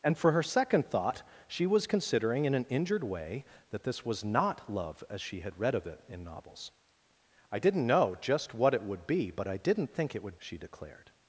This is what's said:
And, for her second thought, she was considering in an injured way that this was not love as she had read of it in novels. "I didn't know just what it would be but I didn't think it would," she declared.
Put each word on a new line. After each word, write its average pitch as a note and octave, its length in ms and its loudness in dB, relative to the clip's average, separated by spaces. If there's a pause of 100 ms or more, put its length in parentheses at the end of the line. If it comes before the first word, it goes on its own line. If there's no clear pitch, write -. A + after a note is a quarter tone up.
And, D#3 140 4
for E3 140 6
her D#3+ 120 2
second B3+ 460 2
thought, G2 340 0 (240)
she - 200 -2
was G3+ 180 4
considering B2+ 600 2
in C#3 100 4
an B2 140 0
injured F3 340 0
way F#2 420 -6 (240)
that G#2+ 140 -6
this - 220 -4
was A#2 180 -2
not A#2 480 0
love E2+ 380 -6
as G2+ 120 -8
she F#2 200 -8
had E2+ 180 -10
read A#2+ 160 0
of F#2+ 100 -4
it D#2+ 240 -12
in F2+ 140 -12
novels. - 480 -14 (800)
"I G#2 80 -2
didn't F#3 260 4
know A#2+ 340 4
just - 340 -2
what B2+ 200 6
it A#2 80 0
would G2 240 -6
be C#3+ 240 0
but G2 180 -6
I F#2+ 100 -4
didn't F3+ 360 0
think D#3 220 -2
it F#2+ 80 -6
would," F#2+ 160 -12
she - 180 -12
declared. - 540 -16 (180)